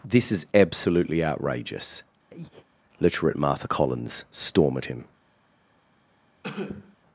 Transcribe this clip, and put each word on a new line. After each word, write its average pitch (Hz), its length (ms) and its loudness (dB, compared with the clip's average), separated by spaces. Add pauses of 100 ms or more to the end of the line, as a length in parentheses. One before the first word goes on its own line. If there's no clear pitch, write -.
"This 120 260 4
is 92 220 -2
absolutely 85 680 4
outrageous!" 65 800 -6 (960)
Literate - 380 2
Martha 71 320 -2
Collins 62 640 -2
storm 69 460 2
at 64 80 -4
him. 60 220 -12 (2000)